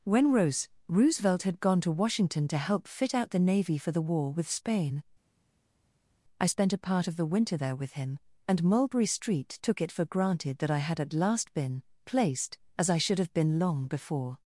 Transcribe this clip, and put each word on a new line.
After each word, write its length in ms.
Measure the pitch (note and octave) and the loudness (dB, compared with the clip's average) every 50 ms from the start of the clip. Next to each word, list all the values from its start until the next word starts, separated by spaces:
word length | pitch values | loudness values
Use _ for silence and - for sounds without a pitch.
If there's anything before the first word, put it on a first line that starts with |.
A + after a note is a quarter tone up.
| _ | _
When 280 | G#3 G3+ B3 C#4 D4 | 2 2 4 4 4
rose 360 | C4 A3+ F3+ D3 C3+ - - - - - _ | 4 4 4 4 2 -2 -6 -8 -14 -20 _
Roosevelt 560 | - E3+ F#3+ B3 D#4 E4 - G3 G3 F3+ F3+ - | 0 4 4 4 4 4 4 2 2 2 2 0
had 160 | F#3+ E3+ - | -4 -4 0
gone 200 | - F#3+ F#3 F3+ | 2 2 2 4
to 100 | D#3 F3 | 2 0
Washington 560 | D#3 D#3+ G3+ A3+ - - G3 D#3+ - D3+ D3 | 0 0 0 0 2 0 0 0 2 0 0
to 100 | C#3+ E3 | 0 0
help 300 | D3 C#3+ E3+ G#3 G3 - | -2 0 0 -2 -2 -2
fit 260 | - - - C4 B3+ - | -8 -4 -4 -2 0 0
out 160 | B3 A#3 - | -2 -2 0
the 80 | - | 0
navy 400 | F3+ F3+ F#3 F#3+ G3+ F#3 - D#3+ | 2 2 4 2 2 2 0 -2
for 140 | C#3+ - F3 | -2 -2 -2
the 100 | D#3 E3 | -2 -2
war 320 | D#3+ D#3+ E3+ D#3+ C#3+ C#3 C#3+ | -2 0 -2 -2 -2 -2 -2
with 160 | E3+ D#3+ - | -4 -4 -4
Spain, 540 | - - _ A#3 A3+ G3+ E3 C#3 C3 D3 - _ - _ _ _ _ _ _ _ _ _ _ _ _ _ _ _ _ _ _ _ _ _ _ - _ _ | -6 -6 _ -2 -2 0 0 -2 -4 -6 -8 _ -20 _ _ _ _ _ _ _ _ _ _ _ _ _ _ _ _ _ _ _ _ _ _ -20 _ _
I 60 | F#3 | -2
spent 300 | F3 - - G3+ F#3+ G3+ | -2 0 0 0 0 0
a 40 | F#3+ | -2
part 300 | - F3+ F#3+ F3+ E3+ F#3 | -4 -2 -2 -2 -2 -2
of 80 | E3 | -2
the 80 | E3+ E3 | -4 -2
winter 320 | D#3 E3+ G#3+ A3+ - F#3 | 0 0 0 0 0 -2
there 220 | D3 C#3 C3 C3 | -2 -2 -4 -4
with 160 | C3 C3+ C3+ | -4 -6 -8
him, 260 | - C#3+ C3 C3 C3+ - _ - - _ _ | -6 -8 -6 -6 -8 -10 _ -20 -20 _ _
and 160 | - F#3+ E3+ E3 | 0 0 2 4
Mulberry 420 | F3 G3+ A#3+ C4+ C4+ - B3 A3 | 4 4 4 2 2 2 0 0
Street 540 | F#3 - - - A#3+ G3 C#3+ - _ - - | 0 -2 -4 -2 -2 -2 -2 -2 _ -14 -4
took 180 | - - G#3 - | -2 -2 -2 -2
it 120 | E3 - | -4 -6
for 120 | - - E3+ | -2 -4 -4
granted 540 | - - F#3 F#3+ F#3+ F#3 D#3+ - C#3 C3+ | -2 0 0 0 0 0 -2 -2 -6 -4
that 140 | - D#3 D3 | -2 0 0
I 80 | D3+ C#3+ | 0 0
had 200 | D3 D#3+ E3 D#3 | 0 -2 -2 -4
at 140 | D3 D3 D#3 | -4 -2 0
last 400 | D#3 F3 G3+ A3+ A3 - - _ | 0 2 2 0 -2 -4 -4 _
been 300 | E3 C#3 C3 B2+ C3 - - - _ _ | -4 -4 -2 -4 -6 -8 -14 -20 _ _
"placed" 520 | - - C4 A#3 D#3+ C3 - - - - _ - - _ | -2 0 2 2 2 0 -2 -6 -8 -10 _ -20 -14 _
as 140 | - E3+ F3 | -2 0 2
I 80 | F3 | 2
should 220 | E3 - - G3 F3 | 0 2 0 0 0
have 120 | F#3 E3 _ | 0 0 _
been 260 | E3 D#3 D#3 D#3 D#3+ | 0 2 2 2 2
long 260 | F3+ F3+ D#3+ C#3 C3 | 2 0 0 -2 -2
before. 540 | C3 D3+ C#3 - - D#3+ C#3 B2+ B2+ B2+ - _ _ _ | -4 -6 -6 -6 -4 -4 -4 -4 -6 -8 -12 _ _ _